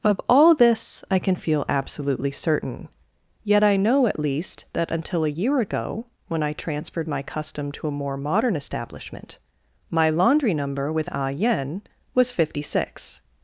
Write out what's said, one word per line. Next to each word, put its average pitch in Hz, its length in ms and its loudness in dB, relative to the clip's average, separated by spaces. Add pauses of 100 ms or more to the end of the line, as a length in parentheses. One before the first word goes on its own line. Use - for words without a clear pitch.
Of 208 240 4
all 302 280 8
this - 560 2
I 190 80 4
can 185 160 2
feel 151 340 0
absolutely 139 640 -2
certain, 147 580 -2 (540)
yet 208 200 4
I 202 140 4
know 240 300 4
at - 120 -2
least 147 540 -4
that 165 160 -2
until 160 340 -2
a 156 60 0
year 214 300 0
ago, 165 480 -4 (200)
when 160 140 -2
I 151 120 0
transferred 151 540 -4
my 143 160 -4
custom 147 520 -6
to - 140 -6
a 147 40 -2
more 143 240 -4
modern 170 400 0
establishment, - 840 -8 (500)
my 160 200 2
laundry 214 440 2
number 139 360 -2
with 156 220 -2
Ah 135 160 -2
Yen 156 540 -2 (320)
was 254 180 4
Fifty 151 300 0
Six. - 580 -4 (240)